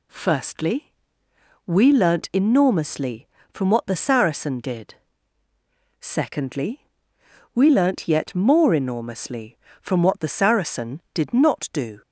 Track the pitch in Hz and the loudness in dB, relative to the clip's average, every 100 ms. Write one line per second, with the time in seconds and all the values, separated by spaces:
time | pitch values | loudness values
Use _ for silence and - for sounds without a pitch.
0 | _ - - 143 - - 160 262 _ _ | _ -6 -2 -2 -4 -6 -4 -4 _ _
1 | _ _ _ _ _ _ - 175 262 285 | _ _ _ _ _ _ -2 4 6 6
2 | 175 170 - 190 202 254 285 185 151 - | 4 0 -2 -2 2 4 4 2 -2 -6
3 | 135 113 _ _ _ - 190 220 - 185 | -6 -6 _ _ _ -4 0 0 0 -4
4 | - 262 180 147 147 127 131 117 - - | 0 2 2 -2 -6 -6 -6 -10 -12 -20
5 | _ _ _ _ _ _ _ _ _ _ | _ _ _ _ _ _ _ _ _ _
6 | - - 127 - 131 139 156 277 _ _ | -8 -6 -4 -6 -6 -4 -6 -8 _ _
7 | _ _ _ _ _ - 294 247 180 - | _ _ _ _ _ 2 4 4 2 -2
8 | - 156 - 180 208 320 302 156 127 120 | 0 0 0 0 2 4 4 2 0 -4
9 | 117 113 - 117 110 _ _ - - 180 | -8 -12 -10 -10 -10 _ _ -20 -2 2
10 | 175 - 156 - 202 226 165 - 117 143 | 2 0 -6 0 0 2 -2 -8 -8 -10
11 | _ - 147 240 302 - - 156 117 104 | _ -4 0 2 2 2 -6 -6 -6 -10
12 | _ | _